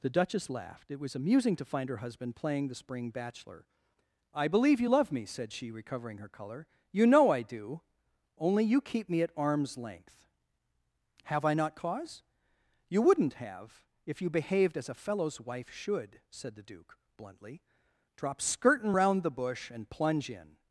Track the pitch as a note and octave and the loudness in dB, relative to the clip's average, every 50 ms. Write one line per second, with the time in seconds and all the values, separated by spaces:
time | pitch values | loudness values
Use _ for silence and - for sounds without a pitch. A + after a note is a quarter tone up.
0 | - C3 B2+ F3 F3+ - - G3 - - C3 A#2 F2+ F2 - - _ _ D3 C#3 | -4 0 0 0 0 0 -2 -6 -4 -6 -8 -8 -8 -12 -16 -20 _ _ -12 -10
1 | D3 C3 - C3 C3+ F3 B3 C4+ A#3+ A#3+ F3+ - C#3 - - C#3 C3 B2+ B2+ G#2 | -10 -8 -8 -4 2 6 6 6 6 4 0 0 -2 -2 -2 -2 -2 -2 -6 -6
2 | B2+ B2 A#2 _ B2+ B2 A#2 - - D#3 D3 C#3+ C#3+ C3+ B2 - - - B2+ B2 | -6 -10 -10 _ -8 -8 -8 -6 -4 -2 -2 -2 -2 -4 -6 -12 -12 -10 -8 -8
3 | A#2+ A#2+ A2 B2+ A#2+ A#2+ - - - - F#2 D#2+ - _ _ _ _ _ _ _ | -8 -8 -8 -8 -12 -10 -14 -16 -18 -18 -20 -20 -20 _ _ _ _ _ _ _
4 | _ _ _ _ _ _ _ D3 D3 D3+ F3 A3 B3+ D4 D4 A#3 A#3+ A#3+ B3 C#4+ | _ _ _ _ _ _ _ -2 0 2 4 6 6 6 6 6 6 4 4 4
5 | C4+ - D3 B2 G#2 - - - A#2+ A2 - - B2+ A#2 A2 A2 G#2+ - C#3 B2 | 4 2 -2 -6 -6 -6 -8 -8 -8 -8 -8 -10 -10 -10 -10 -12 -10 -8 -8 -8
6 | A#2 A#2 G#2+ G2+ G#2 G2+ - - G#2 G2+ A2+ C#3+ D#3+ _ _ _ _ _ - F#3+ | -8 -10 -10 -12 -14 -16 -14 -16 -14 -12 -12 -14 -16 _ _ _ _ _ 2 4
7 | A3+ A#3 C4 D4+ C#4+ G#3+ D3 B2+ A#2 - B2 A2 G#2 A2 D3 D#3+ _ _ _ _ | 6 8 8 8 8 6 4 2 -2 -6 -10 -10 -10 -10 -12 -12 _ _ _ _
8 | _ _ _ _ _ _ _ - D#3+ F3 G3 G#3+ A3+ G#3+ A#3 C#4 - - - A3+ | _ _ _ _ _ _ _ -4 -2 0 2 2 2 4 2 2 0 0 -6 -6
9 | G#3 - F3 E3 E3+ - _ D3+ C#3+ D3 D3 D3 C#3+ C3 - C3 A#2+ A2 F#2 E2+ | -2 -2 0 0 0 -2 _ -2 0 2 2 2 0 -2 -4 -10 -12 -12 -12 -16
10 | - _ - _ _ _ _ _ _ _ _ _ _ _ _ _ _ _ _ _ | -20 _ -20 _ _ _ _ _ _ _ _ _ _ _ _ _ _ _ _ _
11 | _ _ _ _ _ - D3+ D3+ D3 D3+ D3+ D#3 D#3 D#3 _ - - E3+ F#3 C4 | _ _ _ _ _ -4 -4 0 2 2 2 2 0 -2 _ -8 -6 -6 -6 -6
12 | E4+ D#4 - - _ _ _ _ _ _ _ _ _ _ _ _ _ _ E3+ G3+ | -8 -12 -14 -20 _ _ _ _ _ _ _ _ _ _ _ _ _ _ 0 4
13 | A#3+ E4+ G4 - E3+ C#3 - - B2 G#2 F#2+ F#2 G#2 A2+ - - _ _ _ _ | 6 6 6 6 4 0 0 -6 -12 -12 -12 -14 -16 -18 -20 -20 _ _ _ _
14 | _ - D3 - F#3 F3 D#3 E3+ D3 - F#3+ G3 F#3+ F3+ - D3+ B2+ - B2+ - | _ -10 -8 -4 -4 0 0 -2 0 2 2 2 2 2 2 -4 -8 -8 -12 -10
15 | - G#3 G#3 G#3 E3 D#3 - - A2 A#2+ B2 B2+ A#2+ - - - - G3+ G#3 E3 | -6 -4 -2 -2 -2 -4 -4 -8 -10 -10 -10 -10 -10 -12 -14 -12 -6 -4 -4 -4
16 | A2 G2 - - _ _ - - - B2 G#2 G#2+ G2+ - G#2 E2+ E2 _ - _ | -4 -10 -18 -20 _ _ -18 -14 -14 -14 -14 -14 -18 -18 -18 -18 -18 _ -20 _
17 | _ _ _ - A2 G2 F#2+ _ G#2 G#2+ C#3 F3 _ _ _ _ _ _ _ _ | _ _ _ -18 -18 -18 -18 _ -18 -18 -18 -18 _ _ _ _ _ _ _ _
18 | _ _ _ - - C#3 C#3 - - - - - - B3 D4 C4 G#3+ G#3+ G3 F#3 | _ _ _ -6 -6 -6 -4 -4 -4 -4 -4 4 6 6 6 6 2 2 4 4
19 | F#3+ G3 G3 F#3+ E3+ E3 B2+ B2+ B2+ B2+ B2 - - - A#2+ A#2 G#2+ _ - - | 4 4 4 2 0 -2 -2 -2 -4 -4 -4 -6 -10 -12 -12 -12 -12 _ -6 -2
20 | D#3 D#3 D#3 D3+ C3 - A#2 F2+ D#2+ D2+ D2+ _ _ _ | 0 0 0 0 -2 -6 -12 -14 -16 -20 -20 _ _ _